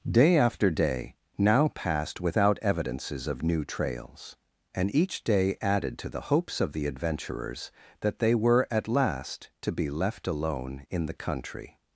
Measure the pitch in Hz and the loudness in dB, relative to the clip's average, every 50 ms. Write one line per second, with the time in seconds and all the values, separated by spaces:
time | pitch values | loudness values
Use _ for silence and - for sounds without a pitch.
0 | _ 107 90 113 135 170 180 156 123 120 - - - 95 80 - 82 73 65 64 | _ 2 4 6 6 6 6 6 4 2 2 2 2 2 4 2 2 2 2 -2
1 | 57 55 - _ _ _ _ - 101 104 110 127 151 151 _ - - 85 80 76 | -4 -8 -12 _ _ _ _ 2 4 4 6 4 4 2 _ -2 -2 0 0 0
2 | 76 - - - 90 87 - 110 101 104 101 - - 104 92 82 73 64 64 65 | -2 -4 -6 -2 -2 0 2 4 4 4 2 2 0 0 0 0 -2 -2 -4 -6
3 | - - 73 65 62 71 69 64 71 82 85 80 73 - - - 76 69 62 60 | -6 -6 -8 -6 -4 -4 -4 0 0 2 2 0 0 -4 -4 -2 -2 -2 -2 -6
4 | 58 60 67 - - - - _ _ _ _ _ _ _ - 92 92 101 104 143 | -10 -14 -16 -18 -20 -20 -20 _ _ _ _ _ _ _ -2 -2 -2 2 2 2
5 | 185 190 - - _ - 104 98 95 98 - _ - 98 101 101 - 67 62 - | 0 0 -2 -6 _ 2 2 4 2 2 0 _ 0 0 0 0 0 -4 -6 -6
6 | - 69 62 - - - 135 165 180 - - - 104 78 71 80 71 73 67 - | -10 -8 -8 -8 -2 0 0 0 0 -2 -4 -2 -2 -2 -2 -2 -2 -2 -2 -2
7 | 85 82 78 73 - - 64 58 57 57 62 71 - - _ - - - - _ | -2 -2 -2 -2 -4 -8 -6 -6 -6 -8 -8 -10 -12 -16 _ -20 -20 -20 -14 _
8 | - 107 - _ 117 113 120 113 110 120 120 123 127 - 117 110 - 107 117 139 | -2 -2 -2 _ 2 2 2 2 4 4 4 4 2 2 -2 -2 -2 0 0 2
9 | 135 101 71 65 65 - - - - - _ _ - 107 85 85 80 71 71 80 | 2 0 -2 -4 -8 -10 -14 -14 -16 -20 _ _ -6 -4 -2 0 -2 -2 0 0
10 | 92 104 - - - 95 80 73 78 80 76 65 64 65 67 67 69 _ - 87 | -2 -2 -2 -4 -6 -4 -4 -2 -2 -2 -2 -2 -4 -6 -8 -10 -10 _ -4 -2
11 | 80 76 69 _ - - 78 65 - - - 53 55 - _ _ _ _ _ | -2 -2 -4 _ -4 -4 -4 -4 -6 -8 -12 -12 -12 -14 _ _ _ _ _